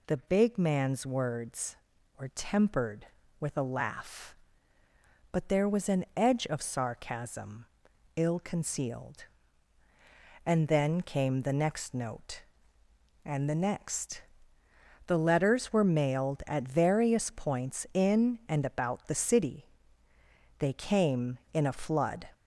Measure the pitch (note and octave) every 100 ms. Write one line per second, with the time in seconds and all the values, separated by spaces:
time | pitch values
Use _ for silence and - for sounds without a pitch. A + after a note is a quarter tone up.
0 | - D3+ _ F#3+ A#3 A#3 E3 C#3+ C3+ C3
1 | C#3 C3 B2+ A#2 A#2 - - - _ _
2 | _ - C3+ - - G#3 G#3 D3 A#2 G#2
3 | - _ _ _ D3 D3+ C3 C3 A#2 -
4 | - - - - _ _ _ _ _ _
5 | _ _ _ F#3 - G3 G3+ G3+ G3 F#3
6 | - - A#3 B3 - D3+ - - B2+ A#2
7 | - A#2 A#2+ - G#2 G#2+ A#2+ _ _ _
8 | _ - E3 E3+ - E3+ D#3+ - B2 A#2
9 | A#2 - - _ _ _ _ _ _ _
10 | - - - - - E3 D#3 D#3 D3 E3+
11 | F3 C#3+ C3+ C3 C#3 C#3 D3+ - - B2
12 | A#2 - - - - _ _ _ _ _
13 | _ _ E3+ C#3+ C#3+ D#3 G3 G3+ - -
14 | - - - - - _ _ _ - -
15 | - F3 D#3+ E3+ G3 B3 - A3 G3+ D#3
16 | C#3 C3 C3+ C#3 - D3+ C3 C#3+ E3+ G#3
17 | A#3 A3+ - - D#3 B2+ C3 - - F#3
18 | F#3+ G#3+ A#3+ A#3 - D3+ C3 - B2 B2
19 | - D3+ - A#3+ D3 - - _ _ _
20 | _ _ _ _ _ _ C#3+ - - G3+
21 | D#3+ B2+ B2 B2 _ D#3+ C#3+ - - D#3
22 | A2+ F3 - _